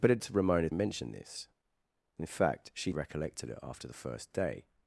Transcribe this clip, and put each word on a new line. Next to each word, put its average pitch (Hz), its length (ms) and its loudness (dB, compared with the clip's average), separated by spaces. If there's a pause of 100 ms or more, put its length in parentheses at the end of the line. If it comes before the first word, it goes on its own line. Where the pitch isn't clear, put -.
But 120 80 8
it 123 100 6
to - 160 -8
Ramona 90 400 4
mention 85 400 -2
this; - 340 -14 (680)
in 80 80 -4
fact, - 480 0
she - 180 -4
recollected 76 600 -4
it 55 140 -10
after 64 240 -12
the 58 60 -14
first - 400 -10
day. 82 320 -2 (220)